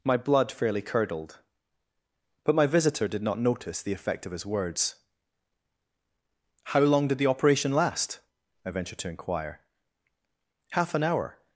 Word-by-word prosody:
My 130 Hz, -2 st, +3 dB
blood 135 Hz, +1 st, +3 dB
fairly 105 Hz, -3 st, -1 dB
curdled; 85 Hz, -9 st, -3 dB, 1.0 s
but 150 Hz, -, +3 dB
my 155 Hz, -2 st, +6 dB
visitor 150 Hz, 0 st, +2 dB
did 105 Hz, -1 st, -5 dB
not 105 Hz, 0 st, -2 dB
notice 120 Hz, 0 st, -1 dB
the 100 Hz, -, -4 dB
effect 95 Hz, -, -5 dB
of 95 Hz, -, -9 dB
his 90 Hz, 0 st, -8 dB
words. 100 Hz, -5 st, -1 dB, 1.7 s
"How -, -, +2 dB
long 145 Hz, 0 st, +5 dB
did 140 Hz, -1 st, 0 dB
the 140 Hz, 0 st, +3 dB
operation 140 Hz, +1 st, +4 dB
last?" 155 Hz, +4 st, +1 dB, 0.5 s
I 95 Hz, -, -5 dB
ventured 90 Hz, -1 st, -7 dB
to 95 Hz, -, -4 dB
inquire. 80 Hz, -2 st, -6 dB, 1.1 s
"Half 175 Hz, -1 st, 0 dB
an 155 Hz, -, +1 dB
hour." 165 Hz, +1 st, -1 dB
125 Hz, 145 wpm, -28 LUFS, 95-145 Hz, 1.7 s, my